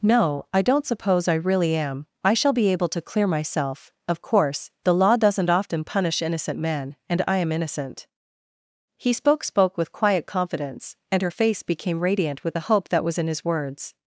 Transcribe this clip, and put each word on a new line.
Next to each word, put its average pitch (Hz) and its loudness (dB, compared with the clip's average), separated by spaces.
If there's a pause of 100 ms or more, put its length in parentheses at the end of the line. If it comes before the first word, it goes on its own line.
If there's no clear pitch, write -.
"No, 202 2
I 190 2
don't 277 2
suppose 185 0
I 170 2
really 170 2
am, 143 -4 (160)
I 202 4
shall 269 2
be 226 2
able 180 0
to 165 -4
clear 208 0
myself, 151 -4 (140)
of 170 -2
course; 156 0 (120)
the 180 4
law 190 4
doesn't 202 2
often 175 0
punish 180 -2
innocent 160 -4
men, 151 -4 (120)
and 170 -2
I 190 0
am 170 0
innocent." 156 -6 (920)
He 247 0
spoke 294 2
spoke - 0
with 165 -4
quiet 202 0
confidence, 151 -6 (160)
and 190 0
her 202 -2
face 220 0
became 165 -4
radiant 175 -2
with 165 -4
the 160 -8
hope 208 2
that 165 0
was 165 -2
in 165 -2
his 160 -4
words. 147 -6 (200)